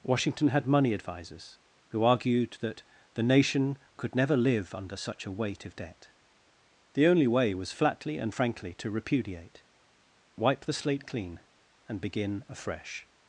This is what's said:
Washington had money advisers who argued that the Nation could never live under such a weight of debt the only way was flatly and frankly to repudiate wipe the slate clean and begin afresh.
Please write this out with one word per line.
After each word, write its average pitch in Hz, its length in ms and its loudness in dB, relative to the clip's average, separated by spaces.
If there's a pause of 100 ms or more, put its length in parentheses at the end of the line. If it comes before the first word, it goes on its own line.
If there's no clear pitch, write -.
Washington 135 460 2
had 135 160 2
money 139 280 4
advisers 87 640 -10 (300)
who 110 140 0
argued 120 580 2
that 110 220 -8 (300)
the 113 100 -2
Nation 135 540 4 (200)
could - 180 -8
never 135 220 2
live 120 360 2
under 98 220 -10
such - 300 -10
a 104 60 -8
weight 101 340 -6
of 85 100 -12
debt - 340 -16 (840)
the 143 140 6
only 170 200 6
way 117 260 4
was 92 180 -6
flatly 151 480 -2
and 113 160 -4
frankly 113 440 -4
to - 160 -8
repudiate 101 720 -4 (760)
wipe 123 280 2
the 156 100 -4
slate 143 340 -2
clean 90 320 -8 (480)
and 104 140 -6
begin 101 480 -4
afresh. - 580 -10 (220)